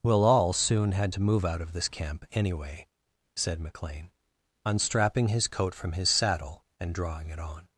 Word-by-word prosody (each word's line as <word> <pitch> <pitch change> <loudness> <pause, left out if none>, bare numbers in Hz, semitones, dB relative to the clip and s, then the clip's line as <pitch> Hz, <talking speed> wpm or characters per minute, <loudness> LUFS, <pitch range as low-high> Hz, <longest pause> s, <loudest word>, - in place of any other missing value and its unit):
"We'll 110 -3 +4
all 110 -6 +6
soon 105 0 +3
had 95 -1 -1
to 95 - -5
move 105 -1 +2
out 85 0 -2
of 85 0 -9
this 85 0 -1
camp, 80 +1 -9
anyway," 85 -9 -4 0.5
said 85 -2 -2
McLean, 80 0 -11 0.5
unstrapping 105 +2 +2
his 115 +1 +2
coat 95 -4 -3
from 90 -3 -7
his 95 +1 +1
saddle - - +2 0.2
and 85 -1 -6
drawing 80 -2 -6
it 80 0 -11
on. 80 +1 -11
90 Hz, 175 wpm, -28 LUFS, 80-105 Hz, 0.5 s, all